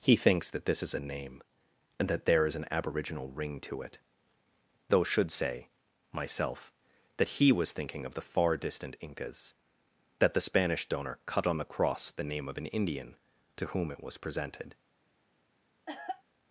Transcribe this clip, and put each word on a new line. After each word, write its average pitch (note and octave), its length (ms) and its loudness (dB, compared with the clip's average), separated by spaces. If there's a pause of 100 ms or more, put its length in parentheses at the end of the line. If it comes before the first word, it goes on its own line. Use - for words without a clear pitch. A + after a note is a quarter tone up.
He B2 140 8
thinks F#2+ 340 4
that - 160 -6
this E2+ 160 2
is - 140 -4
a - 40 -2
name, C#2+ 440 -8 (560)
and G2 100 2
that - 160 0
there - 220 6
is - 80 -2
an D#2 160 -4
aboriginal D2+ 560 -4
ring D2 340 -6
to C2+ 220 -8
it, - 160 -14 (880)
though F#2 140 6
should F#2 280 2
say, B1+ 360 -2 (440)
myself, C#2+ 640 -4 (440)
that - 200 0
he C#3+ 140 8
was F2 200 4
thinking D2 320 -6
of B1+ 120 -10
the - 120 -8
far E2+ 300 2
distant D2 420 -6
Incas: B1 540 -10 (640)
that G2 160 6
the F#2 80 2
Spanish F2 460 2
donor C#2 400 -4
cut - 180 0
on E2 140 2
the D2+ 120 -6
cross D2 380 -2
the - 140 -8
name D2 260 -4
of C#2 80 -8
an D2+ 80 -6
Indian C#2+ 500 -4 (420)
to E2+ 100 -4
whom E2+ 240 -2
it C#2+ 100 -10
was C2 160 -6
presented. D2 560 -8 (1800)